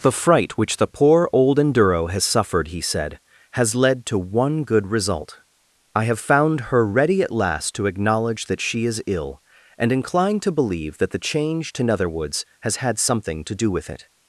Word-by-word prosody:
"The 135 - +4
fright 170 +3 +3
which 110 -2 0
the - - +3
poor 160 +4 +4
old 135 +2 +4
enduro 105 - +3
has 95 +2 -1
suffered," - - +1
he 85 0 -9
said, - - -3 0.3
"has 120 -2 +1
led 130 -1 +2
to 105 - -1
one 125 +12 -1
good 110 -6 +1
result. 100 -6 -3 0.5
I 105 +1 +1
have 115 -1 -1
found 145 -1 +2
her 120 -3 +4
ready 150 - +2
at - - -3
last 90 -9 -2
to 100 - -3
acknowledge 110 +3 -1
that 95 - -4
she 115 0 -1
is 115 0 -4
ill, 90 -8 -6 0.3
and 115 +1 0
inclined 180 +10 0
to 200 - 0
believe 90 - -3
that - - -1
the - - -5
change 155 0 -3
to 125 - -2
Netherwoods 80 -9 -2
has - - -1
had 120 -4 -3
something 105 - 0
to 105 - -7
do 110 +2 -1
with 90 - -5
it. - - -15
115 Hz, 195 wpm, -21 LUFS, 100-140 Hz, 0.5 s, The